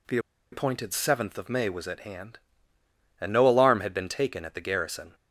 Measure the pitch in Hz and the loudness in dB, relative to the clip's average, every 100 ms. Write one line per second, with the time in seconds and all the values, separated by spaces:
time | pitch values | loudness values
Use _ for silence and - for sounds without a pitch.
0 | - 123 - _ _ - 135 123 107 - | -2 -4 -4 _ _ -4 -4 -4 -6 -4
1 | - 135 104 - 95 123 110 90 85 85 | 0 0 -2 -8 -6 -2 -2 -4 -8 -10
2 | 107 90 104 - _ _ _ _ _ _ | -10 -14 -14 -20 _ _ _ _ _ _
3 | _ _ 92 113 131 120 131 110 101 95 | _ _ 0 6 6 8 6 4 0 -6
4 | 92 - 139 90 82 - 87 95 82 - | -6 -4 -4 -4 -10 -10 -4 -4 -4 -8
5 | 85 _ _ | -14 _ _